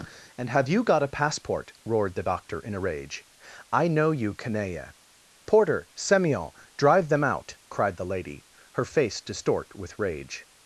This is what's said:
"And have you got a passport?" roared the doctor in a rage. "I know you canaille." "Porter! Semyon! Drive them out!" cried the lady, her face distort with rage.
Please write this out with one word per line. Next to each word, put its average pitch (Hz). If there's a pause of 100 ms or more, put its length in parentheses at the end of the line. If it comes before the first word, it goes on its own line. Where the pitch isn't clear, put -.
(340)
"And 123
have 131
you 190
got 165
a -
passport?" 127 (120)
roared 107
the 98
doctor 90
in 104
a 98
rage. 76 (460)
"I 143
know 156
you 110
canaille." 98 (540)
"Porter! 165
Semyon! 147 (260)
Drive 156
them 147
out!" 113 (140)
cried 101
the 92
lady, 87 (280)
her 127
face -
distort 101
with 95
rage. 78 (180)